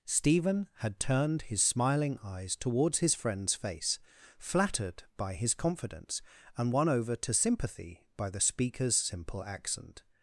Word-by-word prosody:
Stephen 185 Hz, +6 st, +3 dB
had 105 Hz, -3 st, -6 dB
turned 145 Hz, +4 st, +1 dB
his 105 Hz, -5 st, +2 dB
smiling 135 Hz, +2 st, +3 dB
eyes 95 Hz, -2 st, -5 dB
towards 140 Hz, +6 st, +2 dB
his 170 Hz, -4 st, +5 dB
friend's 100 Hz, -5 st, 0 dB
face, -, -, -2 dB, 0.4 s
flattered 130 Hz, -, -1 dB
by 100 Hz, -3 st, -5 dB
his 115 Hz, +3 st, +2 dB
confidence 170 Hz, +5 st, -4 dB, 0.4 s
and 120 Hz, 0 st, 0 dB
won 145 Hz, +6 st, +3 dB
over 120 Hz, -4 st, +1 dB
to 115 Hz, -, -4 dB
sympathy 110 Hz, -, 0 dB
by 100 Hz, -2 st, -4 dB
the 100 Hz, -, -9 dB
speaker's 125 Hz, -1 st, +3 dB
simple 95 Hz, 0 st, -2 dB
accent. 100 Hz, -1 st, -6 dB
120 Hz, 140 wpm, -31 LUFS, 100-150 Hz, 0.4 s, his